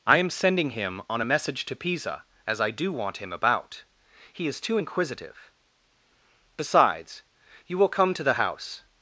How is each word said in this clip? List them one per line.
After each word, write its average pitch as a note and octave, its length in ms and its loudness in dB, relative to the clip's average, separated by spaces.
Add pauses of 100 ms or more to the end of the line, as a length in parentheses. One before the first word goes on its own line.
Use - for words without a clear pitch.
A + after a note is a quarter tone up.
I C3 120 8
am F3+ 140 2
sending F3+ 400 0
him G2+ 380 -6
on A2+ 120 -2
a A2+ 40 0
message C#3 420 -2
to B2+ 100 -8
Pisa, D3+ 480 -6 (220)
as A2 140 -4
I G#2+ 100 0
do D3 220 -4
want G#2+ 260 -4
him F#2+ 140 -10
about; G#2+ 520 -2 (480)
he E3 160 -4
is C3 120 -6
too A3+ 180 -2
inquisitive. D#3 760 -4 (1040)
Besides, A2+ 680 2 (420)
you F3+ 120 -6
will F#3+ 100 6
come F#3 260 4
to E3 80 -4
the C3+ 120 4
house. G2+ 500 -4 (180)